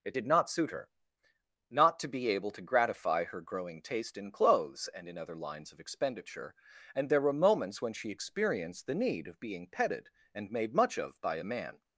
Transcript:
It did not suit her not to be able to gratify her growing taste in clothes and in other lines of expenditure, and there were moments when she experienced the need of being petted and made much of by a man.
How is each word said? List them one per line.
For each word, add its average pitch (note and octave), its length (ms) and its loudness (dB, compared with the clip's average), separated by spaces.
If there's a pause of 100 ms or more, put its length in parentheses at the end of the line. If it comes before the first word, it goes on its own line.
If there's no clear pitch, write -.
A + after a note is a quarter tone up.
It G2+ 120 -6
did A#2+ 140 -4
not D#3 220 4
suit D#3+ 220 0
her D2 180 -8 (800)
not D#3 280 6
to D#3+ 80 -6
be B2 220 0
able G2 220 2
to - 100 -16
gratify F#2 640 2
her F2 160 -8
growing F2 400 -6
taste - 360 -6
in G2+ 140 -8
clothes G#2 640 2
and F2+ 120 -10
in E2+ 100 -10
other E2 200 -8
lines D#2 340 -8
of D2+ 80 -20
expenditure, - 760 -6 (400)
and C#3 140 -2
there C#3+ 120 6
were C#3+ 120 4
moments D3+ 480 4
when A#2 120 -2
she G#2+ 180 -8
experienced G2 760 -4
the C3 80 -2
need F3 320 -2
of F2 120 -14
being F#2 280 -8
petted D#2+ 420 -2 (240)
and G#2 180 -8
made A2+ 240 -2
much A#3 220 2
of C#2 240 -6
by E2 160 -2
a E2 60 -4
man. F#2 360 -6 (180)